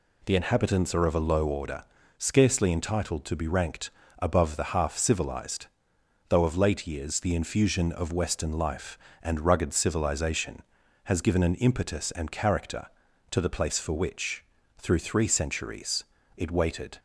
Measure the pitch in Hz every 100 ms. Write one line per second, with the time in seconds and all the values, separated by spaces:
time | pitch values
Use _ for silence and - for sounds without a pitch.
0 | _ _ - 95 - 123 104 95 87 85
1 | 82 80 78 78 78 71 67 67 - _
2 | _ _ - 139 131 - 95 82 - 107
3 | - 78 - 80 80 92 85 - - _
4 | - - 87 92 80 76 80 95 82 -
5 | - 98 71 64 - - - _ _ _
6 | _ _ _ 90 82 85 101 101 - 71
7 | 71 - 90 85 80 107 104 92 85 85
8 | 85 87 85 - 80 78 78 - - -
9 | - - 82 78 82 90 73 - 95 80
10 | 73 71 80 80 - - - _ _ _
11 | - 92 - 90 87 90 123 123 90 76
12 | - - 76 - 107 87 - - - _
13 | _ _ _ - 82 - 78 - - 78
14 | 90 - - - _ _ _ _ - 113
15 | - 107 110 - 73 - - - - -
16 | - _ _ - 82 85 82 - - -